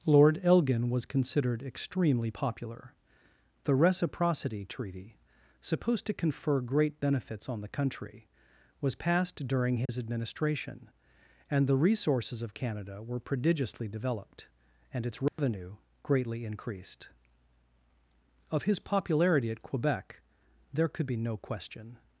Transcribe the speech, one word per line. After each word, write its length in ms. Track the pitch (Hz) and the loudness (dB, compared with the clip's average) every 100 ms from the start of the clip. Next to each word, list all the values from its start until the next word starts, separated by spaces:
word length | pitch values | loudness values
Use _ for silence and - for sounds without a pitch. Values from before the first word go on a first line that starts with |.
| 160 | 8
Lord 340 | 147 147 165 | 8 8 6
Elgin 460 | 175 180 135 117 120 | 6 6 6 2 2
was 160 | 123 | 0
considered 560 | - 135 123 147 123 117 | 0 0 2 0 0 -4
extremely 680 | 135 - - 180 170 123 113 | -6 -10 -6 2 2 2 0
popular; 640 | - 131 - 110 117 - _ _ _ _ _ _ _ | -2 -4 -4 -10 -12 -16 _ _ _ _ _ _ _
the 100 | - | 0
Reciprocity 920 | 135 170 185 160 - 170 165 123 107 | 4 4 4 -2 0 0 0 -4 -6
Treaty, 540 | 98 - 104 90 101 - _ _ _ _ | -8 -8 -8 -8 -14 -20 _ _ _ _
supposed 460 | - 160 - 233 - | -4 -2 0 -2 -2
to 60 | |
confer 460 | - 165 - - 139 | 0 0 0 0 0
great 400 | 120 143 151 - | 2 2 2 0
benefits 480 | 143 139 - 110 - | 0 0 -2 -10 -6
on 140 | 113 | -8
the 60 | 101 | -6
country, 600 | - 139 - 98 110 _ _ _ _ _ _ | -2 -2 -2 -12 -14 _ _ _ _ _ _
was 140 | 139 | -4
passed 520 | - 175 175 180 - 131 | -2 0 2 0 -4 -2
during 300 | 131 123 120 | 0 2 0
his 220 | 120 117 | -2 -4
administration, 920 | 110 117 113 - 151 151 - 107 113 _ _ _ _ _ _ | -4 -4 -6 -2 -2 -2 -6 -12 -18 _ _ _ _ _ _
and 160 | 143 135 | 2 4
the 80 | |
resources 680 | 135 170 220 - 131 - 113 | 4 4 4 2 0 -2 -8
of 140 | 113 | -8
Canada 480 | - 123 107 98 98 | -6 -4 -4 -8 -10
were 160 | 113 123 | -8 -8
prodigiously 680 | - 135 143 160 120 - 110 | -4 0 0 0 -2 -4 -6
developed, 600 | 107 127 113 - - - _ _ _ _ | -4 -4 -4 -8 -20 -20 _ _ _ _
and 140 | 127 | -6
its 160 | 117 - | -6 -2
revenue 540 | 135 - 135 101 90 101 _ _ | -4 0 -2 -2 -8 -14 _ _
greatly 440 | - 135 120 117 | 0 0 2 -6
increased. 640 | 113 107 - 95 90 - - _ _ _ _ _ _ _ _ _ _ _ _ _ _ | -6 -6 -6 -8 -12 -16 -18 _ _ _ _ _ _ _ _ _ _ _ _ _ _
Of 140 | 156 | -2
his 160 | - 202 | 0 0
popularity 720 | - 202 - 151 175 156 117 | 0 -2 2 2 4 4 2
at 100 | 113 | -6
Quebec 580 | - 127 143 107 - - _ _ _ _ _ | -4 -2 0 -2 -6 -20 _ _ _ _ _
there 160 | 135 165 | -2 -2
could 160 | - | -2
be 120 | 131 117 | -4 -2
no 200 | 117 110 | -2 -4
question. 600 | - 107 - - 110 123 _ _ | -8 -10 -8 -14 -16 -20 _ _